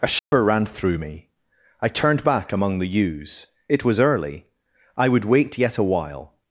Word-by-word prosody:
A - - +3
shiver - - +3
ran 110 +1 +2
through 95 -4 -3
me; 80 0 -12 0.5
I - - +1
turned 150 -1 +2
back 145 -7 0
among 100 -1 -1
the 90 - -2
yews. 90 -6 -3 0.2
It 145 -1 0
was 120 -2 +2
early; 125 - 0 0.5
I 125 +1 +2
would 125 -4 +2
wait 135 +5 +2
yet 120 -1 +1
a - - +3
while! 80 -9 -4
105 Hz, 185 wpm, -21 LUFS, 90-125 Hz, 0.5 s, A